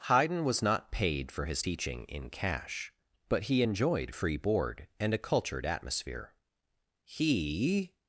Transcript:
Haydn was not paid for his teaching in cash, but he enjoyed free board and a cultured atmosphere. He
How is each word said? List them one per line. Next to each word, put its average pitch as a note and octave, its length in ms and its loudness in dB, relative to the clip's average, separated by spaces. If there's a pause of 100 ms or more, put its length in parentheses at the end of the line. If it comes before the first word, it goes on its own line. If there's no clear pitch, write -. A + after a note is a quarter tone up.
Haydn D#3+ 380 4
was B2+ 200 2
not - 260 2
paid D2 420 0
for D2 140 -4
his D2 160 -2
teaching C2 460 -4
in C#2 260 -10
cash, - 600 -6 (360)
but G#2+ 160 2
he B2+ 180 4
enjoyed B2 520 2
free E2 240 0
board D2 540 -2 (100)
and G#2+ 140 2
a A2+ 40 2
cultured C#2+ 480 -2
atmosphere. B1 680 -6 (720)
He C#3+ 880 0 (140)